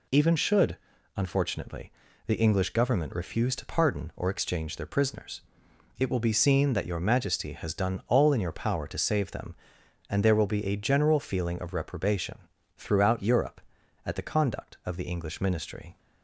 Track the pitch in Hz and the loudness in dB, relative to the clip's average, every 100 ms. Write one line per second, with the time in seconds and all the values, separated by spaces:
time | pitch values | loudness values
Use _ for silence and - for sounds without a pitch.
0 | _ 139 151 165 - 208 117 - _ _ | _ 4 4 2 2 2 2 0 _ _
1 | _ - 92 98 87 - - 62 - _ | _ -4 -2 0 0 -4 -8 -10 -12 _
2 | _ _ - 110 113 98 90 - 123 104 | _ _ -4 2 4 4 2 0 0 0
3 | 76 87 - 113 123 - - - 160 80 | -2 -6 -4 -2 -2 -2 -4 0 0 0
4 | 76 - 92 - - 82 78 - 78 - | -8 -4 -4 -4 -4 -4 -4 -8 -4 0
5 | 135 - - - _ _ _ _ _ - | -2 -4 -14 -16 _ _ _ _ _ -4
6 | 131 127 113 110 143 139 143 107 90 85 | -2 0 2 2 4 4 4 0 -2 -2
7 | 92 123 101 - 76 - 82 - 92 95 | 2 2 0 -4 -6 -8 -8 -2 -2 -2
8 | - 123 151 131 90 - 113 87 73 - | 0 4 4 2 -2 -2 -2 -2 -4 -6
9 | - 104 95 - - - - _ _ _ | -2 0 -2 -6 -10 -14 -20 _ _ _
10 | _ 101 110 107 101 104 101 101 101 139 | _ 2 4 4 4 0 -2 -2 0 2
11 | 151 151 - 92 85 87 87 90 - 80 | 4 2 0 -2 -2 -2 -4 -4 -6 -2
12 | 101 101 - - - _ _ _ - 98 | 0 0 -4 -12 -20 _ _ _ 0 4
13 | 101 117 101 120 64 - - _ _ _ | 4 2 2 2 0 -10 -20 _ _ _
14 | 92 - - 156 143 - - - - 90 | -6 -6 -2 0 0 -2 -10 -10 -8 -6
15 | - 87 80 - 95 87 - - 82 - | -4 -4 -6 -2 -2 -2 -6 -12 -14 -18
16 | _ _ | _ _